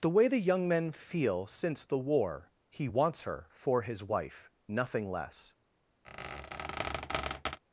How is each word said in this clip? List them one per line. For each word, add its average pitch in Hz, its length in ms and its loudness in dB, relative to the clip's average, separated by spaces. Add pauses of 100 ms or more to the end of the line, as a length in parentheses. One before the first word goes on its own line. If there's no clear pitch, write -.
The 165 80 2
way 214 180 8
the 254 120 4
young 185 280 2
men 165 240 2
feel 107 540 0
since - 400 -4
the 139 140 0
war. 123 520 0 (200)
He 143 180 -4
wants 139 380 2
her 76 260 -6
for 123 320 0
his 104 220 -8
wife. 95 480 -4 (160)
Nothing 110 420 -2
less." - 460 -8 (2250)